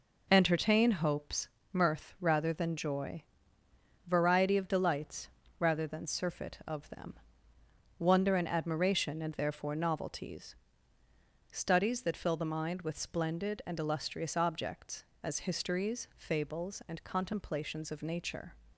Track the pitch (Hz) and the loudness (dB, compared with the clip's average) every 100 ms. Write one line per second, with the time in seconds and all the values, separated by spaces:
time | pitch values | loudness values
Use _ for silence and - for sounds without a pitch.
0 | _ _ _ 190 170 175 - 214 240 185 | _ _ _ 6 8 2 4 6 6 4
1 | 151 147 - - - _ _ 180 170 156 | 2 0 -2 -8 -8 _ _ 2 2 2
2 | - - 175 156 160 156 165 160 151 139 | -8 -2 2 4 2 0 -2 0 -2 -2
3 | 139 151 _ _ _ _ _ _ _ _ | -4 -8 _ _ _ _ _ _ _ _
4 | 175 175 170 180 190 196 185 185 185 147 | 0 4 6 6 6 2 2 2 4 2
5 | 156 - - _ - _ 165 156 156 156 | -4 -12 -12 _ -20 _ 2 2 -2 -4
6 | 175 - 175 - - - - 151 - - | -6 -2 -2 -4 -10 -10 -8 -8 -8 -12
7 | - - - _ - - - _ _ _ | -12 -14 -20 _ -20 -20 -20 _ _ _
8 | 170 185 190 190 170 170 160 160 185 190 | 4 4 4 2 2 -2 0 0 2 2
9 | - 156 160 151 147 151 147 151 170 156 | -2 -4 -6 -2 -4 -2 -6 -2 0 -2
10 | - - - 82 - - _ _ _ _ | -4 -8 -10 -10 -14 -20 _ _ _ _
11 | _ _ _ _ _ - - 180 208 240 | _ _ _ _ _ -8 2 2 2 0
12 | 170 156 175 160 160 156 160 180 165 - | -4 -2 -2 0 -2 -2 -2 -4 -6 -6
13 | - 170 160 170 202 208 - 165 156 151 | -6 -2 -2 -2 -4 -6 -6 -4 -2 -2
14 | - - 160 170 170 160 85 - - - | -4 -6 -4 0 0 0 -6 -8 -12 -14
15 | - _ 160 - - 175 - 180 208 247 | -14 _ -6 -4 -4 -4 -2 -2 -2 -4
16 | - - - 156 147 165 180 208 - 165 | -10 -16 -2 -2 -2 -4 -6 -8 -10 -10
17 | - 185 185 214 - 147 151 156 156 151 | -4 -4 -2 -6 -4 -4 -4 -8 -8 -6
18 | 156 170 - - 175 - - | -4 -4 -6 -8 -12 -18 -20